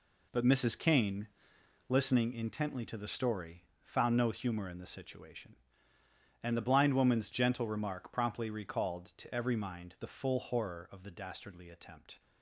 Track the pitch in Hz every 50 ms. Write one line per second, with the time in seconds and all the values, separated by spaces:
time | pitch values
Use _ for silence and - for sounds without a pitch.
0 | _ _ _ _ _ _ - 123 120 123 135 127 - 120 - - - 165 160 135
1 | 110 101 98 101 107 - _ _ _ _ _ _ _ _ _ _ _ - 127 131
2 | 123 - 127 120 113 117 131 117 113 110 - - 151 147 143 127 113 - - 104
3 | 101 101 - - 131 123 110 95 85 82 82 87 _ _ _ _ _ - - 123
4 | 117 120 117 120 123 117 104 - - 123 113 107 98 92 87 87 90 - - 95
5 | 90 - - 92 85 80 80 - - 110 107 _ _ _ _ _ _ _ _ _
6 | _ _ _ _ _ _ _ _ - 120 117 117 104 123 131 135 143 143 135 131
7 | 131 127 120 117 104 - - - 123 127 123 - 120 107 107 104 107 101 92 92
8 | - - - - 120 120 120 - 117 110 107 107 101 - - 120 107 92 87 90
9 | 90 - _ - - - - 120 117 127 123 110 104 95 87 87 87 90 - _
10 | - - - - - 135 131 123 - - 123 120 110 92 87 85 85 - - 92
11 | 90 101 87 - 98 92 85 - - 98 87 87 90 85 85 _ - - 85 78
12 | - - - _ _ _ _ _